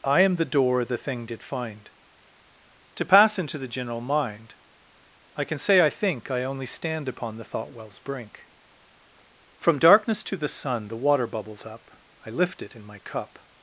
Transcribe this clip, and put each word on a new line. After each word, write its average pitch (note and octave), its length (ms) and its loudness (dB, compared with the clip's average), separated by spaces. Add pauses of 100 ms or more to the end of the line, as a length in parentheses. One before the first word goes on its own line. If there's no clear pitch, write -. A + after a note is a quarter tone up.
I C#3+ 180 4
am F#3+ 160 4
the E3 80 0
door B2+ 380 2
the A#2+ 140 -2
thing A#2+ 300 -6
did A2+ 160 -8
find A2 480 -8 (1040)
To D#3+ 100 -2
pass G#3 320 6
into D#3 220 -4
the C3 80 -6
general A#2+ 340 -6
mind; A#2+ 540 -4 (800)
I D3 100 -2
can D3 140 -4
say F#3 260 6
I D3 60 2
think D#3 400 -2
I B2+ 120 0
only C3+ 220 -4
stand D#3+ 420 -4
upon A2+ 300 -6
the A2+ 60 -10
thought B2+ 280 -6
well's A2+ 280 -14
brink; B2+ 480 -10 (1080)
From D3+ 200 2
darkness G3 480 6
to - 120 -4
the D3 100 -4
sun A#2+ 400 -2
the A2+ 100 -6
water C3 300 2
bubbles G#2+ 380 -8
up A2 260 -14 (340)
I A2+ 60 -8
lift F3 320 -2
it G2+ 120 -12
in G#2+ 100 -14
my G#2 140 -14
cup. - 400 -8 (240)